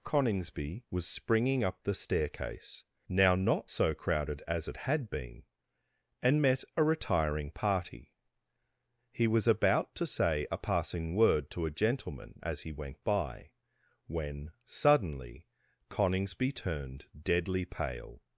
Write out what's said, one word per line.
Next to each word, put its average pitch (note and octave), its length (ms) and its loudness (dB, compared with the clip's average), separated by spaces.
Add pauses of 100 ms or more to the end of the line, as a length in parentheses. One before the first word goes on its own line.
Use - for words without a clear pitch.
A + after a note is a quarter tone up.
Coningsby F#2+ 840 0
was F2 180 0
springing A#2+ 560 2
up F#2+ 200 -2
the G2+ 100 0
staircase, D2 880 -2 (240)
now F#2 280 4
not G#2 360 0
so E2 240 2
crowded D2+ 540 -2
as E2 220 -2
it C#2 80 -8
had C#3 340 -2
been, B1 320 -8 (800)
and D3 180 2
met C3 220 2 (140)
a D#3+ 60 2
retiring D#2 680 0
party; F#2 640 -4 (960)
he A#2 160 2
was A2 200 4
about G#2 480 2
to E3 120 -2
say D#2+ 440 2
a F2 60 -2
passing E2+ 580 -2
word F#2+ 360 4
to E2+ 140 -2
a D#2 60 0
gentleman D2+ 720 -2
as E2 180 -4
he D#2+ 100 -8
went C#2+ 320 -8
by, D2+ 480 -2 (560)
when, D2+ 440 -4 (140)
suddenly, D2+ 840 0 (420)
Coningsby G2 640 0
turned C#2 540 -6 (140)
deadly F2 440 0
pale. A#1 560 -6 (160)